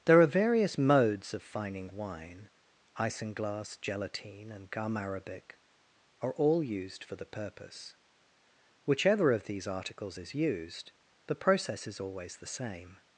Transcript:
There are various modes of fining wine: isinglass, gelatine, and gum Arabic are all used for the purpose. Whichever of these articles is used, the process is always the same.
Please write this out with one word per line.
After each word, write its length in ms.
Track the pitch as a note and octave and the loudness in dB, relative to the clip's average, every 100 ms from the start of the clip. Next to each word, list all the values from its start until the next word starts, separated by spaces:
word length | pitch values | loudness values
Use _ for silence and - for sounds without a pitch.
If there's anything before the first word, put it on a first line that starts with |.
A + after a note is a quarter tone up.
There 140 | - E3 | 10 10
are 220 | D#3+ F3+ | 10 6
various 380 | A3 A#3 G3+ - | 4 4 2 2
modes 520 | C#3 C#3+ A2+ G#2 - | 6 8 6 2 -6
of 120 | G#2 | -10
fining 520 | - G#2+ G#2 F#2+ F#2 | -6 -6 -4 -6 -8
wine: 540 | G2 G#2 E2 E2 F2+ G#2+ _ _ _ _ - | -8 -8 -8 -12 -16 -20 _ _ _ _ -4
isinglass, 800 | A2+ - A2 G#2 G#2+ G#2 G2+ - | -4 -4 -8 -4 -6 -6 -10 -8
gelatine, 720 | - G2+ G2 - G#2+ G2 G#2+ | -6 -4 -6 -8 -14 -16 -14
and 200 | G#2 G2 | -16 -10
gum 260 | A2+ A2 G#2+ | -6 -2 -2
Arabic 640 | G2 F#2+ F#2+ F#2+ - - _ _ _ _ _ _ | -4 -6 -8 -14 -14 -20 _ _ _ _ _ _
are 120 | B2+ | -6
all 300 | - D3+ E3+ | 0 2 2
used 400 | C#3 G2+ F#2+ - | 0 -4 -6 -12
for 120 | - | -12
the 100 | F#2+ | -12
purpose. 720 | - - G#2 - F#2+ - - - _ _ _ _ _ _ _ _ | -10 -8 -10 -10 -18 -16 -18 -20 _ _ _ _ _ _ _ _
Whichever 460 | - C#3+ F#3 G#3+ D#3 | 0 4 6 6 6
of 120 | A2 | 4
these 240 | - G2+ G2+ | 0 -6 -4
articles 500 | F#2+ - - G2+ F#2 | -6 -6 -8 -10 -8
is 180 | F2+ | -8
used, 580 | C#3 D#3+ F#2+ E2 - - _ _ _ - | -2 -2 -2 -6 -14 -18 _ _ _ -8
the 100 | D3+ | 0
process 500 | - F#3+ - G#2 - | 2 2 0 -6 -8
is 140 | G2+ | -8
always 380 | F#2+ F#2+ F2+ - | -8 -8 -12 -12
the 160 | - | -12
same. 460 | - B2 F2 F2+ F#2+ _ | -8 -8 -8 -14 -20 _